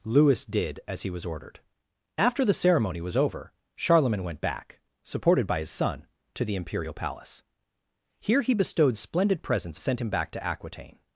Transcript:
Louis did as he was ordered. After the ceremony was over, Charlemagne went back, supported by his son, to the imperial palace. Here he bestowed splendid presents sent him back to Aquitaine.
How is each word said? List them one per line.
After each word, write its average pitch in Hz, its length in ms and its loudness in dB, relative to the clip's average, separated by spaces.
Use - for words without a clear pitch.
Louis 135 420 4
did 92 420 -2
as 95 160 -4
he 98 60 -2
was 90 160 -6
ordered. 80 340 -8
After 233 260 2
the 214 100 4
ceremony 110 480 2
was 90 160 -2
over, - 360 -2
Charlemagne 127 480 2
went 82 180 -6
back, - 380 -6
supported 143 420 2
by 85 140 0
his 78 120 -2
son, 82 360 -2
to 120 120 -2
the 104 100 -2
imperial 87 380 -4
palace. - 500 -6
Here 262 220 2
he 247 120 2
bestowed 156 440 2
splendid 190 440 0
presents 92 380 -2
sent 131 220 0
him 113 80 -2
back 87 240 -2
to - 100 -8
Aquitaine. - 560 -8